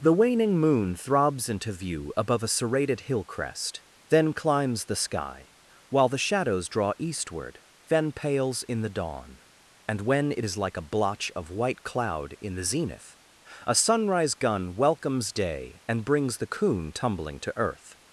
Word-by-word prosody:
The 160 0 +8
waning 225 -2 +5
moon 125 - +3
throbs 135 +4 +2
into 110 -1 -4
view 85 -6 -7
above 115 +2 +2
a 115 - -3
serrated 130 +5 +2
hill - - -2
crest, - - -6 0.3
then 155 -1 +6
climbs 140 - +1
the - - -3
sky, - - -3 0.4
while 135 -1 +5
the 140 - -2
shadows 130 - +1
draw 105 +1 0
eastward, 160 -1 -5 0.3
then 160 -1 +3
pales 135 -5 -1
in 120 -2 -4
the 110 - -2
dawn, 70 - -8 0.4
and 110 -2 -2
when 140 +6 +2
it 120 - -3
is 105 -4 -3
like 95 -3 -3
a 80 - -8
blotch 105 -1 -1
of 90 -2 -9
white 120 +6 -2
cloud - - -4
in 105 -3 -7
the 95 - -6
zenith, 90 - -2 0.5
a - - +3
sunrise 190 - +5
gun 100 -8 -1
welcomes 140 -5 +2
day 60 - -4
and 115 -1 -1
brings 140 -5 +2
the - - -5
coon 90 - -1
tumbling 80 - -4
to - - -5
earth. - - -4
120 Hz, 165 wpm, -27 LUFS, 100-145 Hz, 0.5 s, The